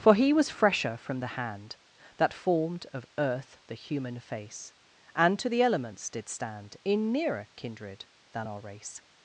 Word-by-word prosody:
For 220 -1 +11
he 270 +6 +6
was 305 -2 +5
fresher 195 - +3
from 130 +2 -6
the 125 -1 -5
hand 110 -3 -6 0.4
That - - +4
formed 170 -1 0
of 130 -3 -8
earth 135 -3 -2
the 115 - -9
human 125 0 -6
face, 105 -2 -10 0.4
And 170 +5 +6
to 250 - -1
the 240 0 +3
elements 130 - +1
did 115 -3 -9
stand 105 -2 -8
In 210 +3 +2
nearer 295 +3 -1
kindred, 110 -6 -11 0.3
than 115 -1 -6
our 105 -1 -9
race. 105 0 -12
130 Hz, 170 wpm, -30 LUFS, -, 0.4 s, For